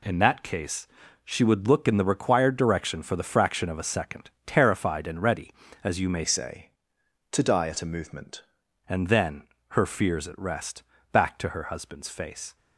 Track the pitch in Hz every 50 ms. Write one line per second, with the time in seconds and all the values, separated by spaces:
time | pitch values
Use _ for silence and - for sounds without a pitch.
0 | - 104 90 87 101 123 131 - - - - 82 76 - - - - _ _ -
1 | - - _ _ _ - - - 127 110 110 98 95 113 143 147 - 127 107 101
2 | 92 95 98 - - - 123 123 131 135 131 127 131 117 98 87 - - - 82
3 | 78 - 98 85 82 - - 117 101 - - - 95 87 80 80 - - - 101
4 | - _ - - - - _ _ _ - - 156 139 113 95 - - 90 78 76
5 | 76 85 80 85 95 117 117 85 - - _ _ - - - _ - 101 87 92
6 | 95 92 90 82 80 - - - 62 - - - - _ _ _ _ _ _ _
7 | _ _ _ _ _ _ - - 127 - 107 90 82 80 78 - 87 82 82 85
8 | 80 - - 71 71 - - - _ _ _ _ _ _ _ _ _ - 90 92
9 | 92 87 113 110 90 78 73 71 - _ _ _ _ _ - 120 98 - - -
10 | 107 92 85 78 71 87 - - 95 92 80 - - - - - _ _ _ _
11 | _ _ - 113 85 - - - - - - 82 76 - - 78 - _ - 71
12 | - - - - 90 76 - - - - - _ _ _ _